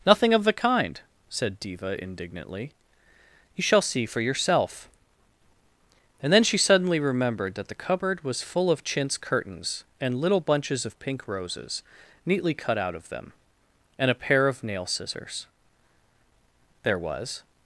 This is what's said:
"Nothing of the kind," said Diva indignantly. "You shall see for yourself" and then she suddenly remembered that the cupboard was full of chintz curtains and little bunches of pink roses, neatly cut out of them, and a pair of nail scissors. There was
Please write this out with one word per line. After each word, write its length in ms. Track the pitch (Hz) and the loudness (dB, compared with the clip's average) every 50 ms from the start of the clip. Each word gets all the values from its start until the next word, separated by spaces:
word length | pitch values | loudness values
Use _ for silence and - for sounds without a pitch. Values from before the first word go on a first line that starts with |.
| _ | _
"Nothing 280 | 190 208 - 240 226 226 | 6 6 6 6 4 4
of 120 | 220 208 | 6 4
the 80 | 220 214 | 2 2
kind," 460 | - - 240 254 233 127 85 - - - _ _ _ _ _ | 2 0 2 2 2 0 -2 -6 -12 -18 _ _ _ _ _
said 300 | - - 127 104 95 - | -6 -4 -4 -4 -4 -6
Diva 420 | - 101 90 87 95 95 98 - | -8 -8 -8 -6 -4 -4 -4 -4
indignantly. 720 | 90 95 92 87 87 87 87 87 76 - 90 98 120 151 _ _ _ _ _ _ _ _ _ _ _ _ _ _ _ _ _ | -6 -10 -8 -10 -10 -10 -10 -12 -10 -10 -10 -10 -10 -10 _ _ _ _ _ _ _ _ _ _ _ _ _ _ _ _ _
"You 60 | - | -4
shall 220 | 170 - 214 208 - | 0 4 4 4 4
see 240 | - - 131 113 | 2 -2 -2 -2
for 120 | 107 - 120 | -2 -2 -2
yourself" 680 | 113 123 135 - - - 180 143 98 - - - - - _ _ _ _ _ _ _ _ _ _ _ _ _ _ _ _ _ _ _ _ _ _ _ _ _ _ - | -2 0 -2 0 2 2 4 4 2 0 -4 -18 -20 -20 _ _ _ _ _ _ _ _ _ _ _ _ _ _ _ _ _ _ _ _ _ _ _ _ _ _ 2
and 100 | 147 180 | 6 6
then 100 | 220 233 | 6 6
she 140 | - - | 4 2
suddenly 420 | 190 - - 196 190 180 180 170 156 | 2 6 6 6 6 6 2 0 2
remembered 540 | 143 139 127 127 127 123 113 104 101 95 101 | 2 2 2 2 2 0 0 -2 -4 -4 -4
that 140 | 104 98 | -8 -8
the 80 | - - | -8 -12
cupboard 480 | - - - 185 180 - 190 190 180 151 | -8 -2 -2 -2 0 0 -4 -4 -4 -4
was 180 | - - - | -6 -6 -6
full 300 | - - - 180 185 180 | -8 -4 -2 0 2 2
of 120 | 160 - _ | 2 0 _
chintz 320 | - - 143 139 139 - | -4 -2 -2 -2 -2 -4
curtains 680 | - - - 135 123 - 95 92 80 85 - - - - _ _ _ | -6 -2 0 0 0 0 -4 -12 -10 -8 -8 -8 -8 -12 _ _ _
and 200 | 135 127 123 127 | -4 -2 -2 0
little 220 | 151 180 202 185 | 2 2 2 2
bunches 440 | 151 - 147 147 143 - 143 123 - | 4 2 0 2 2 -2 -4 -4 -4
of 120 | 110 - _ | -6 -8 _
pink 280 | - 135 135 123 - | -8 -6 -6 -6 -6
roses, 560 | - 101 95 92 85 - - 60 - - - _ - - - - - - _ _ | -8 -6 -6 -6 -8 -8 -10 -10 -10 -10 -10 _ -14 -20 -20 -20 -20 -20 _ _
neatly 280 | 165 190 196 - 170 147 | -2 0 0 2 -2 -2
cut 260 | - - - 113 107 | -2 -2 -2 0 0
out 160 | 95 90 85 | 0 -2 -4
of 140 | 80 - - | -8 -10 -10
them, 240 | - 60 - - - _ _ _ _ _ _ _ _ _ _ _ _ | -12 -12 -12 -14 -20 _ _ _ _ _ _ _ _ _ _ _ _
and 120 | - 135 127 | 0 0 0
a 120 | 120 - | 0 0
pair 260 | - - 139 135 135 | 2 4 4 4 4
of 160 | 135 127 - - | 2 0 -2 -8
nail 240 | 110 101 92 90 | -6 -6 -6 -4
scissors. 580 | - - - 98 - - - - - - - - _ _ _ _ _ _ _ _ _ _ _ _ _ _ _ _ _ _ _ _ _ _ _ _ _ _ _ | -4 -6 -6 -6 -8 -10 -12 -12 -10 -12 -12 -12 _ _ _ _ _ _ _ _ _ _ _ _ _ _ _ _ _ _ _ _ _ _ _ _ _ _ _
There 160 | - 120 101 | -2 0 0
was 460 | 90 82 80 71 67 113 - - - _ _ _ _ _ | 0 -2 -4 -6 -6 -8 -10 -10 -12 _ _ _ _ _